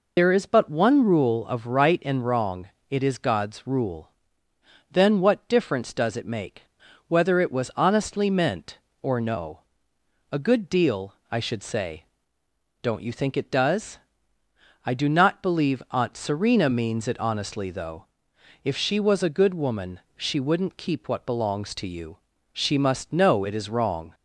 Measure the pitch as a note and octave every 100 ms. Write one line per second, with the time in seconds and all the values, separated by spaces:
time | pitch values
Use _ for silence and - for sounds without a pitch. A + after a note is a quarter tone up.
0 | _ - F3+ G3 - A3+ - D#3 G#3+ C#4+
1 | A3 E3+ B2 A2+ G#2 A#2+ A#2 C3 D3 F3+
2 | - C3+ A#2+ A#2+ G#2 F2+ F#2 _ _ C#3
3 | C#3 B2 C3+ A2 G#2 - - C3 A2 D#2+
4 | - _ _ _ _ _ _ _ _ F3+
5 | G3+ G#3 F#3+ F#3+ _ A#3+ - C3+ A2 -
6 | A2+ A2 F#2 A2+ F#2+ - _ _ - -
7 | _ E3 E3+ F3+ F3 B2+ B2+ - E3 G#3+
8 | - G3+ G#3 F#3+ D#3+ F2 - - _ _
9 | C3+ B2 A2+ G#2+ D#2+ D#2 _ _ _ _
10 | _ _ _ D3 C#3+ B3 F3+ F#3 D#3+ G2+
11 | G2 _ _ A#2 - G#2+ - A2+ F2+ D#2+
12 | _ _ _ _ _ _ _ _ A#2+ G#2+
13 | A2+ A#2 C#3 C#3 - C#3 C3+ F#3+ - -
14 | _ _ _ _ _ _ _ _ - B2+
15 | C#3+ D#3+ F#3+ - F#3 E3+ C#3+ C3+ - B2+
16 | A#2 - - D3+ A3 A#3+ C#3+ A#2+ A#2 A2+
17 | A2 - A2+ G#2+ G2+ A2 F#2+ F2+ E2 D#2+
18 | _ _ _ _ - _ C#3 C3+ - G#3
19 | G#3 G3+ F3+ C#3+ G3 F3+ C#3 G#2+ F#2 F2+
20 | _ _ - D3+ C3 F3 F#3 - - D3+
21 | - A2+ - A#2+ G#2+ G2+ G2+ - G2 E2+
22 | D#2+ E2 _ _ _ - - C#3+ C#3 B2+
23 | - D#3 F#3+ A2+ G2 G#2+ G2+ A2+ A2 E2
24 | E2 _